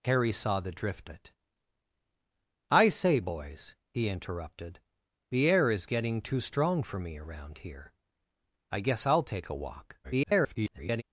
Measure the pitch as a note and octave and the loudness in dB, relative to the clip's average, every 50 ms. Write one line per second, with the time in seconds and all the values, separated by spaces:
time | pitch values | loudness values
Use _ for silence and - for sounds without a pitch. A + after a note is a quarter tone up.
0 | - B2+ C3 B2+ A#2+ A#2 G#2 - - A2 G2 F#2+ F2 F#2 F2 - - G#2 F#2+ - | 2 4 4 4 4 2 2 2 2 2 2 2 0 -4 -6 -4 -4 -4 -4 -4
1 | - - D#2+ - _ - _ _ _ _ _ _ _ _ _ _ _ _ _ _ | -10 -16 -16 -16 _ -20 _ _ _ _ _ _ _ _ _ _ _ _ _ _
2 | _ _ _ _ _ _ _ _ _ _ _ _ _ _ C#3+ F3 A3 G#3+ - - | _ _ _ _ _ _ _ _ _ _ _ _ _ _ 6 8 8 8 4 4
3 | - F#3 D#3 B2 F2+ F#2 E2+ D#2 D2 D2 D2 - - - - _ _ _ _ A#2+ | 4 4 4 4 2 -2 -4 -6 -8 -10 -12 -12 -12 -14 -14 _ _ _ _ -2
4 | A2+ G#2 F#2+ F2+ - - F2+ E2+ D#2+ E2 _ - E2+ E2+ F2 - _ _ _ _ | -2 -2 -2 -4 -6 -6 -6 -6 -8 -10 _ -14 -14 -14 -14 -16 _ _ _ _
5 | _ _ _ _ _ _ B2+ B2+ C#3 D#3+ F#3 F#3 D3+ A#2+ A2 F#2+ - - A#2+ A#2 | _ _ _ _ _ _ 0 2 2 4 4 4 4 2 2 0 -2 -2 -2 -2
6 | A2+ A#2 A2+ A2 - - C#3 B2+ - - - C#3+ D3 F3 F#3 E3 A#2+ - - F#2+ | 0 0 -2 -2 -2 -2 -2 -2 -2 -2 0 0 0 2 0 -2 -2 -4 -6 -6
7 | F2+ E2+ D#2 D2+ D2+ D#2+ D#2+ D2+ D2 D2+ D#2+ - - F2+ C#2 C#2+ D2 - _ _ | -6 -6 -8 -10 -10 -12 -12 -12 -12 -14 -14 -12 -12 -12 -12 -12 -16 -20 _ _
8 | _ _ _ _ _ _ _ _ _ _ _ _ _ _ - G2+ G2+ C3+ B2 - | _ _ _ _ _ _ _ _ _ _ _ _ _ _ -6 -2 0 0 0 0
9 | - C#3 D3 E3+ - - - F#2 E2 - D2+ C#2+ C#2+ B1+ A1+ - - _ - _ | 2 4 2 2 2 0 -4 -6 -4 -4 -6 -4 -4 -8 -8 -12 -18 _ -20 _
10 | _ - - C3 C#3+ - G#3 G3 D3+ - - A2+ G#2+ - _ - - - A#2 A#2 | _ -2 0 0 2 4 4 4 4 2 0 -2 -2 -2 _ -8 -4 -4 -4 -4
11 | - _ | -4 _